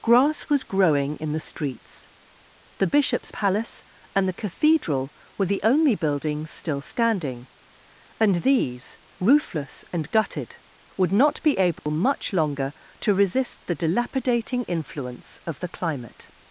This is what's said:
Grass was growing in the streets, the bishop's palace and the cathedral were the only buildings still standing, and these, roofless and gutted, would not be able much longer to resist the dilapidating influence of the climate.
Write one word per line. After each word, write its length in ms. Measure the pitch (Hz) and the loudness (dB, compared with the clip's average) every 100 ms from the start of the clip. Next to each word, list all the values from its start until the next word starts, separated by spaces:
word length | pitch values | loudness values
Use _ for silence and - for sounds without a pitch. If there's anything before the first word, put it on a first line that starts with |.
Grass 480 | - 233 285 311 - | 4 4 4 -2 -2
was 140 | 285 | -2
growing 520 | - 190 180 143 139 151 | 0 2 4 4 0 -4
in 140 | 156 | -4
the 80 | 156 | -4
streets, 680 | - - 143 123 - - - - _ - - - - - | -6 -4 -4 -4 -12 -12 -14 -20 _ -20 -20 -20 -20 -4
the 80 | 180 | 2
bishop's 440 | 294 269 247 - | 2 2 -2 -4
palace 500 | - 202 196 226 - - - - | -2 0 0 -4 -12 -18 -20 -4
and 140 | 196 190 | 0 0
the 40 | |
cathedral 800 | - 196 - 302 320 - 135 135 - - - | -2 -6 2 2 4 2 -2 -2 -10 -20 -4
were 80 | |
the 160 | 185 196 | 0 2
only 320 | 220 294 311 196 | 2 4 2 2
buildings 520 | 156 143 151 151 156 | 0 0 -2 -4 -6
still 320 | - - 139 | -6 -4 -4
standing, 680 | - - 233 208 143 120 127 _ - - - - - - | -4 -2 0 0 -2 -6 -12 _ -20 -20 -20 -20 -20 0
and 160 | 214 175 | 2 4
these, 600 | 247 269 135 123 - - - - | 4 2 2 -4 -14 -18 -20 -2
roofless 640 | 185 294 - 151 143 - - | 4 4 2 -6 -6 -12 -6
and 160 | 175 156 | -6 0
gutted, 420 | 220 208 - 120 - - - - - | 0 0 -6 -8 -12 -20 -20 -14 -2
would 140 | 180 | 0
not 320 | 202 285 - | 4 2 2
be 160 | 302 240 | 0 2
able 320 | 180 - 151 | 0 0 -4
much 420 | 151 226 277 - | 0 0 0 -2
longer 400 | 185 151 135 135 - - - | 0 0 0 -4 -6 -20 -6
to 120 | - | 0
resist 480 | 190 196 247 254 - - | 2 2 2 -2 -6 -6
the 80 | |
dilapidating 880 | 156 160 202 240 269 254 240 - 247 - | -2 0 0 -2 -2 0 0 0 -4 -2
influence 720 | 170 151 151 123 123 - - - | -4 -4 -6 -6 -8 -12 -8 -8
of 140 | 151 | -6
the 80 | 175 | -8
climate. 640 | - 170 139 120 - - - - | -4 -4 -4 -8 -14 -20 -20 -20